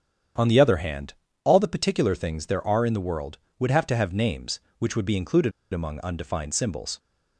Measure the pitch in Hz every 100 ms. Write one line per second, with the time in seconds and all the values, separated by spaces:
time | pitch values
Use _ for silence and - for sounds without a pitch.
0 | _ _ _ - 117 113 139 87 82 71
1 | 71 - _ _ 135 180 196 170 196 190
2 | 117 90 87 78 80 92 104 107 120 107
3 | 90 80 71 - _ _ 123 143 - 117
4 | 98 95 113 69 62 - _ _ 117 120
5 | 98 98 90 170 135 - _ 87 80 76
6 | 90 82 82 87 73 - 120 76 - -
7 | _ _ _